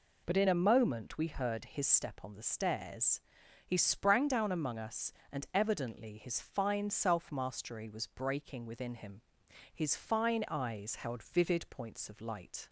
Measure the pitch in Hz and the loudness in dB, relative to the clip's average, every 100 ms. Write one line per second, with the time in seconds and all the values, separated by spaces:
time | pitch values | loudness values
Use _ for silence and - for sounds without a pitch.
0 | _ _ - 190 196 175 185 247 220 117 | _ _ 0 4 4 6 6 6 6 2
1 | - - 160 - 123 113 - - 139 - | -4 -2 -2 0 0 0 -4 -4 2 2
2 | 120 - 104 101 - - 185 120 92 - | 0 -8 -12 -8 -8 -2 -2 -2 -4 -4
3 | - - _ _ - - _ 180 - - | -2 -4 _ _ -20 -20 _ 0 0 2
4 | 196 214 285 240 208 180 139 113 110 - | 2 4 4 2 0 0 -2 -4 -6 -8
5 | - - - 139 - 190 214 202 123 - | -10 -12 -8 -8 0 0 2 0 -2 -6
6 | 110 104 127 - - - 196 208 202 - | -10 -10 -6 -8 -2 0 2 2 0 2
7 | 196 170 - 139 131 - - 113 110 107 | 4 4 2 -2 -2 -4 -8 -8 -8 -8
8 | - - 131 139 - 123 117 117 123 113 | -10 -2 -2 -2 -4 -8 -8 -6 -6 -6
9 | 101 98 _ _ _ - - - 151 - | -10 -14 _ _ _ -20 -20 -4 -2 -2
10 | - 220 226 226 - 151 123 110 104 - | 0 2 2 0 -2 -2 -2 -4 -6 -6
11 | 123 120 - 175 170 170 - - 113 - | -4 -6 0 2 4 2 0 -8 -8 -8
12 | - 104 113 104 87 - - | -12 -8 -6 -6 -8 -14 -12